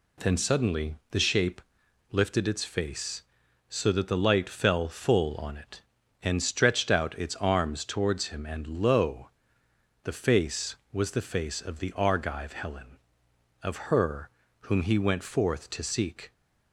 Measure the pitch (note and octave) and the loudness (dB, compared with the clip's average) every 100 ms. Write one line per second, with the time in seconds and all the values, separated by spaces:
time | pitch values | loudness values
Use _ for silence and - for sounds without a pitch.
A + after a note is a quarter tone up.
0 | _ - G2 F2+ - C#3 A#2 D#2+ D#2 D2+ | _ -2 2 2 2 2 2 0 -4 -8
1 | _ G2+ - G#2+ F2+ - _ _ _ _ | _ 0 2 4 2 -2 _ _ _ _
2 | _ G2 G2+ A#2 G2+ G#2 - - D2+ C2 | _ 0 2 2 0 -4 -4 -4 -4 -8
3 | - - _ _ _ _ _ - A2 F#2+ | -8 -10 _ _ _ _ _ -2 0 0
4 | F#2+ F#2+ G#2 G#2 F2+ - G#2+ F2 E2 - | 0 2 4 4 2 0 2 2 -2 -2
5 | - G#2+ D#2 D2+ D2 D2 - - _ _ | 2 4 2 -4 -8 -8 -14 -20 _ _
6 | _ _ F#2+ F2+ - - B2 A#2+ - F2+ | _ _ -2 0 -2 4 4 4 2 2
7 | D#2+ - F2 - G2 F#2+ D#2+ D2 - - | 2 -4 -8 0 2 4 2 -4 -6 -2
8 | G2+ F#2+ - D2+ D2+ D#2+ D2+ E2 A2 C3 | 0 0 -4 -8 -8 -8 -6 0 4 4
9 | D#2+ C2 - _ _ _ _ _ _ _ | 2 -2 -18 _ _ _ _ _ _ _
10 | - - - A2+ D#2+ - - - _ G2 | -10 -4 4 4 4 -6 -8 -10 _ -2
11 | G2 A#2+ - F2+ D#2+ - - E2 F#2 - | -2 -2 -4 -4 -4 -8 -8 -6 -8 0
12 | G2 F#2+ D#2+ C#2+ D2 - D#2+ C2+ B1+ - | 2 2 -2 -6 -8 -10 -10 -10 -14 -20
13 | _ _ _ _ _ _ F#2+ F#2 - C#3+ | _ _ _ _ _ _ -6 -6 2 4
14 | E2 C#2+ D2 _ _ _ - G2 F2 G#2+ | 4 -2 -12 _ _ _ 0 0 4 2
15 | G2 F#2 - - F#2+ D#2 - - E2 - | 2 0 0 0 2 0 -6 -8 -4 -2
16 | F#2 - - _ _ _ _ | -4 -6 -20 _ _ _ _